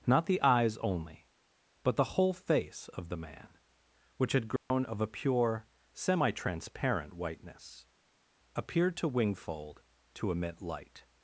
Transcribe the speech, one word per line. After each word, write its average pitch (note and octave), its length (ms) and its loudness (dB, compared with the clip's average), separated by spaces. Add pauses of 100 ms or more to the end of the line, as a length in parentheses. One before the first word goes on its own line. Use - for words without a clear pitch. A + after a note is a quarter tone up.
Not B2 180 6
the F#3 160 2
eyes A#2+ 360 6
only, E2 520 -2 (540)
but B2+ 120 2
the - 200 0
whole F#3 180 4
face - 560 -2
of F2 200 -10
the F2 80 -4
man, D#2+ 400 -12 (600)
which B2+ 140 0
had A#2 160 0
grown C3 380 -2
of G#2+ 160 -4
a G#2+ 60 0
pure, A#2 600 0 (260)
semi D#3+ 380 2
transparent E2+ 840 -4
whiteness, E2+ 760 -10 (680)
appeared E3+ 420 0
to D#3+ 120 -2
Wingfold F2+ 720 -2 (340)
to G2 160 -2
emit E2+ 300 -2
light. D#2 440 -10 (180)